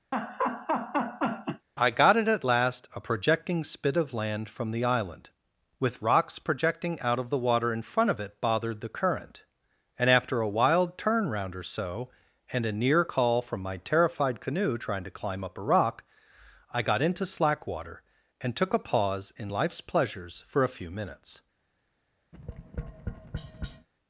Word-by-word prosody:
I -, -, +5 dB
got 200 Hz, -, +8 dB
it 225 Hz, -1 st, +3 dB
at 220 Hz, -7 st, +2 dB
last 125 Hz, 0 st, +2 dB
a -, -, -9 dB
projecting 160 Hz, -, +1 dB
spit 145 Hz, +1 st, -1 dB
of 140 Hz, -7 st, -1 dB
land 110 Hz, 0 st, -3 dB
from 115 Hz, 0 st, -6 dB
the 115 Hz, +2 st, -2 dB
island 115 Hz, -9 st, -1 dB, 0.5 s
with -, -, -1 dB
rocks -, -, +3 dB
projecting 165 Hz, +2 st, -1 dB
out 120 Hz, 0 st, +1 dB
of 125 Hz, -1 st, -4 dB
the 145 Hz, -, 0 dB
water 120 Hz, -2 st, +2 dB
in 115 Hz, 0 st, -3 dB
front 225 Hz, -, +1 dB
of -, -, +1 dB
it 105 Hz, 0 st, -9 dB
bothered 115 Hz, -1 st, 0 dB
the -, -, -7 dB
current, -, -, -3 dB, 0.5 s
and 125 Hz, 0 st, +3 dB
after 125 Hz, -1 st, +5 dB
a 110 Hz, -, 0 dB
wild 170 Hz, -, +3 dB
turn 220 Hz, -3 st, +1 dB
round 95 Hz, -5 st, -4 dB
or 90 Hz, -, -8 dB
so, 110 Hz, +6 st, -5 dB, 0.4 s
and 125 Hz, -2 st, -1 dB
a 110 Hz, -, -1 dB
near 135 Hz, +11 st, +4 dB
call 120 Hz, -6 st, +2 dB
from 120 Hz, -, -7 dB
my 95 Hz, 0 st, -6 dB
terrified 145 Hz, -, +2 dB
canoe 140 Hz, -3 st, -1 dB
trying 100 Hz, -5 st, -4 dB
to 100 Hz, -, -13 dB
climb 95 Hz, -2 st, -5 dB
up 95 Hz, -, -10 dB
a -, -, -8 dB
rock, -, -, +3 dB, 0.7 s
I -, -, 0 dB
got -, -, +2 dB
into 180 Hz, +4 st, +1 dB
slack 155 Hz, -5 st, +1 dB
water -, -, -9 dB, 0.4 s
and 125 Hz, -2 st, -4 dB
took 185 Hz, +1 st, +1 dB
a 230 Hz, -, +4 dB
pause 100 Hz, -, -1 dB
in 105 Hz, -3 st, -9 dB
life's 100 Hz, 0 st, -1 dB
pleasures 85 Hz, -1 st, -2 dB
for 135 Hz, -3 st, +3 dB
a 130 Hz, -, -6 dB
few 85 Hz, -3 st, -11 dB
minutes. 105 Hz, -1 st, -10 dB
120 Hz, 160 wpm, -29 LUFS, 105-155 Hz, 0.7 s, got